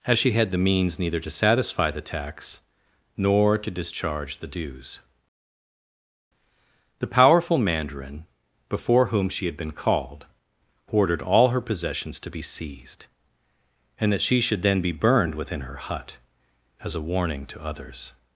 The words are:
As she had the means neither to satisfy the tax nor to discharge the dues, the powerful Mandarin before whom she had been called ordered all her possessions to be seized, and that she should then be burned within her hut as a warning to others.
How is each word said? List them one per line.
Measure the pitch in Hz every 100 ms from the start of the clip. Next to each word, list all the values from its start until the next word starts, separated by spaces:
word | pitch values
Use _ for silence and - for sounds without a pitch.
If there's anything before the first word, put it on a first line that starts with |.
As | - 120
she | 131
had | 110 107
the | 92
means | 95 95 92 82
neither | 87 82
to | -
satisfy | - 107 120 123 - 80
the | 73
tax | - 78 73 - - - _ _ _ _ _
nor | - 98 101 104 104
to | 107
discharge | 90 85 - 82 76 73 -
the | 78
dues, | 87 76 64 - - _ _ _ _ _ _ _ _ _ _ _ _ _ _ _ _ _ _ _ _
the | -
powerful | 127 131 170 - 160
Mandarin | 98 82 73 69 67 73 80 _ _ _ _
before | 104 - 123 120
whom | 107 95
she | -
had | 90 78
been | 78
called | 71 - 85 69 73 - _ _ _ _ _ _
ordered | 107 90 82
all | 90 101 123
her | 123
possessions | - 95 82 71 80 -
to | -
be | 80
seized, | - - 80 69 67 - - _ _ _ _ _ _ _ _ _
and | 107
that | 98
she | - 127
should | - 98
then | 98 98
be | 87
burned | 78 110 131 82
within | 78 76 80
her | 65 69
hut | - 80 - - _ _ _ _ _ _
as | 85
a | 82
warning | 78 92 87 71
to | 69 -
others. | 76 - 65 - - _ _